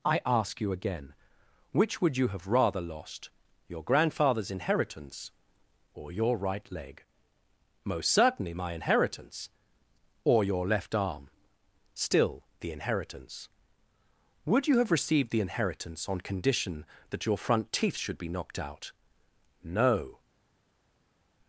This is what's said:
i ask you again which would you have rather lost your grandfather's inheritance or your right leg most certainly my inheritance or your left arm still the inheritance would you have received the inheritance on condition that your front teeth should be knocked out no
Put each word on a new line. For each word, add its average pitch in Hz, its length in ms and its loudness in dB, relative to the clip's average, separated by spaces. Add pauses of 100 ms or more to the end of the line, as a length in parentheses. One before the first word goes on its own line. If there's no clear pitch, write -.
i 160 220 2
ask 120 360 0
you 101 100 0
again 87 420 -6 (580)
which 214 300 2
would 151 160 2
you 127 120 2
have 95 180 -6
rather 101 340 4
lost 80 480 -10 (380)
your 82 160 -8
grandfather's 135 680 2
inheritance 95 800 -4 (640)
or 76 180 -10
your 113 260 0
right 98 340 -4
leg 71 320 -10 (800)
most 87 280 -2
certainly 214 420 4
my 87 200 -4
inheritance - 760 -2 (760)
or 117 180 6
your 92 240 0
left 104 280 -2
arm 80 340 -2 (640)
still 95 500 2 (180)
the 85 100 -4
inheritance 78 760 -6 (960)
would 240 220 2
you 262 120 6
have 233 120 2
received 147 400 2
the 113 100 2
inheritance 92 680 -4
on 92 120 -2
condition 95 640 -2 (240)
that - 160 -6
your 104 120 2
front 110 340 0
teeth - 260 0
should 90 200 -6
be 82 120 -6
knocked 87 300 -6
out 73 320 -8 (720)
no 92 560 0 (1300)